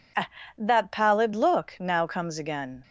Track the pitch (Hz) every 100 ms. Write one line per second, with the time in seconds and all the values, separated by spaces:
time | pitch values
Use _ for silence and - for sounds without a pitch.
0 | _ - - - - - 214 233 - -
1 | 214 208 233 208 320 285 - - 180 170
2 | 165 185 170 156 151 147 135 127 120